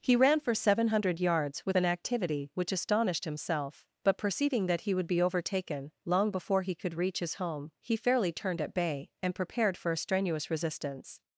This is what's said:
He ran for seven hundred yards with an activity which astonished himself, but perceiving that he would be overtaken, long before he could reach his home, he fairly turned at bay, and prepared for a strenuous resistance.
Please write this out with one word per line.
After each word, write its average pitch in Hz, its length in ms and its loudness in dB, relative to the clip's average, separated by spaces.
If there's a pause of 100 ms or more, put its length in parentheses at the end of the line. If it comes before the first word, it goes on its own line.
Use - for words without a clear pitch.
He 247 120 6
ran 277 240 6
for 240 160 0
seven 220 340 2
hundred 208 320 0
yards 170 460 0
with 190 140 2
an 180 100 4
activity 175 720 -2
which 180 160 -2
astonished 208 540 0
himself, 151 600 -4 (160)
but 196 160 2
perceiving 214 480 0
that 170 160 0
he 196 120 0
would 180 120 0
be 170 160 2
overtaken, 175 720 -2 (120)
long 190 280 2
before 190 300 0
he 180 120 -4
could 165 220 -4
reach 180 240 -2
his 170 160 -4
home, 156 340 -4 (100)
he - 160 -2
fairly 226 360 2
turned 175 280 -4
at 156 140 -4
bay, 165 380 -2 (100)
and 180 140 -2
prepared 196 420 -2
for 170 140 -2
a 165 40 0
strenuous 180 540 -2
resistance. 151 720 -4 (160)